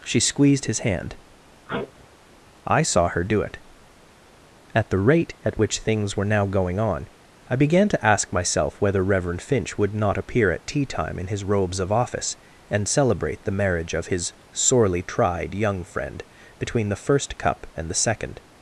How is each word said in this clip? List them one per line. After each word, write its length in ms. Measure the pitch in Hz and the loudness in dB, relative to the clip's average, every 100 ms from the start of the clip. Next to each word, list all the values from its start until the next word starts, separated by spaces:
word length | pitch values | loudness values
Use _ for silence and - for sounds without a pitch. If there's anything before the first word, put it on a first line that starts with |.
She 160 | - 123 | 0 0
squeezed 460 | - - 143 135 | 0 4 4 4
his 140 | - 110 | 0 -2
hand. 380 | 117 85 - - - - - - - - - - - - - - - - - | -2 -2 -6 -14 -20 -20 -20 -20 -8 -6 -6 -14 -20 -20 -20 -20 -20 -14 0
I 160 | 123 | 0
saw 260 | 165 90 85 | 2 2 2
her 140 | 85 | 0
do 180 | 95 107 | 0 0
it. 160 | - - - - - - - - - - - - - | 0 -8 -20 -20 -20 -20 -20 -20 -20 -20 -20 -20 -4
At 160 | 113 - | -2 0
the 80 | 95 | 2
rate 360 | 101 165 - - | 4 4 0 -4
at 140 | 110 - | -4 0
which 220 | 107 - | -2 0
things 360 | - 110 101 - | -2 -2 -2 -2
were 80 | |
now 220 | 101 107 98 | 0 2 2
going 320 | 95 90 92 | 0 0 0
on, 300 | 110 73 - - - - - | -2 -2 -8 -18 -20 -20 -6
I 80 | 127 | 0
began 320 | 147 175 208 | 4 4 4
to 180 | - 110 | 2 4
ask 260 | 101 - | 2 2
myself 480 | 92 90 90 73 - | -2 0 0 0 0
whether 220 | 101 98 | 0 2
Reverend 380 | 95 95 87 87 | 2 2 0 -6
Finch 380 | - 131 76 - | -2 -2 -2 -2
would 160 | 101 | 0
not 240 | 107 104 95 | 2 0 0
appear 320 | - 127 98 | -2 2 2
at 160 | 80 - | 0 -4
tea 180 | 147 | -4
time 340 | 139 - 80 90 | -4 -4 -6 -6
in 100 | 90 | -6
his 160 | 104 | -6
robes 360 | 98 101 92 92 | 0 0 0 -2
of 120 | 92 | 0
office, 440 | 107 120 - - - - - - | 0 0 -4 -8 -10 -18 -20 -4
and 180 | 104 98 | -2 0
celebrate 580 | - 131 85 78 - | 2 2 2 -2 -4
the 80 | - | -4
marriage 420 | 98 101 85 82 | -2 0 0 -2
of 140 | 80 - | -6 -4
his 240 | 92 87 - - | -4 -4 -10 -14
"sorely 500 | - - 127 104 87 | -2 2 4 4 2
tried" 520 | 90 - 104 85 80 | -4 0 0 0 -6
young 300 | 95 107 95 | -2 -2 -2
friend 400 | 82 - 65 - - - - - | -6 -8 -8 -10 -16 -20 -20 -10
between 300 | - 123 104 | -4 -2 -2
the 80 | 98 | -2
first 420 | - 143 - - | 0 0 0 -4
cup 300 | - - - - | -4 -4 -10 -10
and 120 | 80 | -6
the 120 | - | -2
second. 400 | - 110 62 - - - | -2 -2 -6 -12 -20 -20